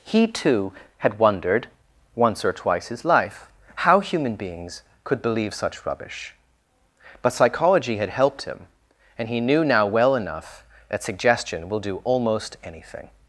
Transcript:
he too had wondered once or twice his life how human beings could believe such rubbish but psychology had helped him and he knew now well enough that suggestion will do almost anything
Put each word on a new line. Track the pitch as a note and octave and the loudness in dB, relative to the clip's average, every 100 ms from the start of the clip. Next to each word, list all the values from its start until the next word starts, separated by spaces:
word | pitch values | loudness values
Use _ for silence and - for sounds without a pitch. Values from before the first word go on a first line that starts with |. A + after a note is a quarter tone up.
he | - A3 A3+ | 2 2 2
too | - E3 A2+ F#2+ - - _ | 2 2 2 0 -8 -20 _
had | A#2+ G#2+ | -2 4
wondered | A2 F#2+ F2+ G#2+ - _ _ _ _ | 4 4 0 0 -2 _ _ _ _
once | - A#2 G2 | 0 0 2
or | G2+ | -2
twice | - G2 F2 - | -2 -2 -2 -4
his | A#2 | -8
life | D#3+ D3+ F#2+ - - _ _ | 2 2 2 -10 -20 _ _
how | - F3 F#3+ | -2 4 4
human | F#3+ E3+ C3 G#2 | 4 -2 -2 -4
beings | G2 E2+ F2 - _ _ | -8 -10 -12 -14 _ _
could | - B2+ | -4 -2
believe | A#2+ A2+ G#2+ | -2 -2 -4
such | - F2+ - | -4 -8 -6
rubbish | - C#2 - - - _ _ _ _ _ _ _ - - | -8 -8 -10 -14 -16 _ _ _ _ _ _ _ -20 -2
but | B2 | -2
psychology | - B2 - E3+ F#3+ B2 G#2 | 4 2 4 2 2 0 -2
had | G2 | -4
helped | A#2+ C#3 - | 2 0 0
him | - - - _ _ _ _ - | -12 -12 -16 _ _ _ _ -10
and | A#2 | -6
he | A#2+ | -2
knew | A#2+ D3+ | 0 2
now | D3+ A2+ G#2 | 4 2 4
well | A2+ B2+ | 4 4
enough | C3 F2+ D#2 - - _ - _ | 2 -2 -8 -12 -20 _ -20 _
that | G#2 | -6
suggestion | - F#2 B2 A#2 - E2 F2 | -6 0 2 2 -2 -8 -6
will | G#2+ | -6
do | G2+ F#2 | -4 -6
almost | B2 B2+ A#2 G#2+ - - | -2 0 0 -2 -4 -14
anything | F2+ D#2+ - - - _ | -16 -16 -16 -16 -16 _